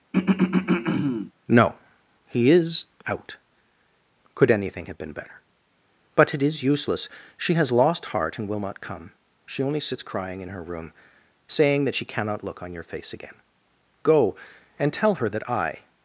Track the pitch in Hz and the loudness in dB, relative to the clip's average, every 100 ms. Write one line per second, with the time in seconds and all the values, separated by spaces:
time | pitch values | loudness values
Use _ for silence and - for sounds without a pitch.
0 | _ - - 190 180 180 - 175 165 - | _ 0 2 2 2 2 2 0 2 0
1 | 147 117 95 _ - 120 101 - _ _ | 0 -2 -8 _ 4 4 4 0 _ _
2 | _ _ _ 123 120 175 165 165 - _ | _ _ _ 2 6 6 4 -4 -8 _
3 | - - - - _ _ _ _ _ _ | -8 -8 -8 -20 _ _ _ _ _ _
4 | _ _ _ - 127 107 95 90 82 80 | _ _ _ 2 4 4 0 -8 -12 -12
5 | 78 76 - - _ _ _ _ _ _ | -10 -10 -14 -20 _ _ _ _ _ _
6 | _ - 147 143 139 156 127 143 - 85 | _ 2 2 2 -2 0 0 0 0 -4
7 | - - - _ - 170 135 120 143 170 | -4 -10 -20 _ 0 2 4 4 4 2
8 | - 98 80 - 101 104 98 - - 87 | -4 -2 -2 -4 -6 -4 -6 -10 -12 -12
9 | 85 _ _ _ - - 135 151 - 127 | -14 _ _ _ -10 -4 -2 -2 -4 -8
10 | - 104 92 92 90 95 82 85 80 _ | -6 -6 -6 -8 -10 -10 -10 -10 -10 _
11 | _ _ _ _ - - 147 143 135 - | _ _ _ _ -6 2 2 4 0 -2
12 | - - 107 104 98 - 90 85 82 78 | -4 -4 -4 -4 -8 -10 -12 -12 -10 -10
13 | - - - - _ _ _ _ _ _ | -10 -14 -16 -18 _ _ _ _ _ _
14 | - 156 104 - - - _ - 147 - | 4 6 4 0 -20 -20 _ -2 -2 2
15 | 214 180 113 98 - 117 80 - _ _ | 0 2 -2 -4 -4 -2 -2 -6 _ _